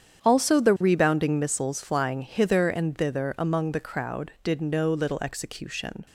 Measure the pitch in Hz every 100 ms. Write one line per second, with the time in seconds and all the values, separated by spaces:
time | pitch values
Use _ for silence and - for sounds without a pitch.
0 | _ _ 226 262 - 302 233 196 185 170
1 | 156 156 151 147 147 - 135 143 - 147
2 | 131 131 131 - 202 185 175 - 165 143
3 | 151 135 139 - 165 160 160 156 - 147
4 | 120 123 156 - - 151 151 156 160 160
5 | 147 143 139 - - - - - - -
6 | -